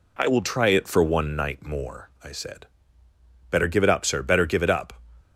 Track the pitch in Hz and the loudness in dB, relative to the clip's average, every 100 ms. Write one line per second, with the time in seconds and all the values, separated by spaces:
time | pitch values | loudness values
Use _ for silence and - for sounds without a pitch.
0 | _ - 139 127 92 131 113 95 - 90 | _ -4 0 0 0 0 4 2 2 2
1 | 80 80 76 76 73 69 76 73 67 - | 2 0 -2 -4 -4 -6 -8 -8 -8 -12
2 | - _ - - - - - _ _ _ | -20 _ -16 -12 -12 -14 -20 _ _ _
3 | _ _ _ _ - 85 85 101 98 82 | _ _ _ _ -2 -2 2 2 2 2
4 | - 73 65 90 82 95 85 82 - - | 0 -4 0 2 2 0 2 0 -4 -20
5 | - - _ | -20 -20 _